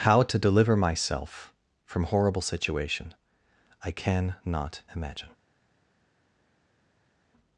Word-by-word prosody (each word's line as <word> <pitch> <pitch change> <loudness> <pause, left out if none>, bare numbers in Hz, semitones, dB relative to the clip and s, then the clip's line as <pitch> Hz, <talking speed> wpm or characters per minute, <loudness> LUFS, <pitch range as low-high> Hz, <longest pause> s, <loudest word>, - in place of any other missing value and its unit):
How 110 +4 +7
to 110 - 0
deliver 110 +2 +6
myself 85 -5 -1 0.3
from 90 - -2
horrible 100 +1 +2
situation 80 -4 -2 0.7
I - - -4
can 90 -1 -1
not 75 -5 -5
imagine. 80 -5 -8
90 Hz, 85 wpm, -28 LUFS, 85-100 Hz, 0.7 s, How